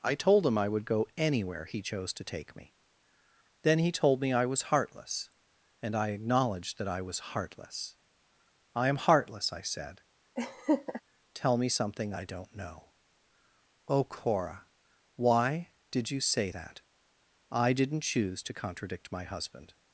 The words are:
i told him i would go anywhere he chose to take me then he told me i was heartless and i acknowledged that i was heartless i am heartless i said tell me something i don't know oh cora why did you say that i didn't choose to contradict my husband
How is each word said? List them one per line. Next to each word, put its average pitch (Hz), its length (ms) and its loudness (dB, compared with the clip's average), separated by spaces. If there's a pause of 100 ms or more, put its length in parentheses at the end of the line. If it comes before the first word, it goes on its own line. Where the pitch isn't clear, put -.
i 127 120 0
told 196 300 6
him 117 120 4
i 104 120 2
would 107 160 0
go 110 220 2 (100)
anywhere 101 480 0
he 107 160 -6
chose 95 320 -6
to - 100 -10
take - 320 -8
me - 200 -18 (840)
then 160 180 6
he 170 120 2
told 139 300 4
me 135 120 0
i 123 140 4
was 131 260 0
heartless - 560 -2 (500)
and 110 160 -4
i 107 140 0
acknowledged 110 720 0
that 101 80 -2
i 92 160 -2
was - 260 -8
heartless - 680 -8 (760)
i 123 140 2
am 139 80 4
heartless 139 580 4
i 85 80 -8
said - 400 -10 (1300)
tell 127 220 2
me 123 120 0
something 104 440 -2
i 95 120 -6
don't 92 320 -12
know 85 380 -14 (920)
oh 139 160 2
cora 95 680 -2 (440)
why 120 560 2 (220)
did 120 180 0
you 139 100 -4
say 104 300 0
that 87 320 -12 (720)
i 120 220 2
didn't 135 260 0
choose 98 440 -2
to - 100 -10
contradict 92 580 -8
my 90 120 -6
husband - 500 -10 (200)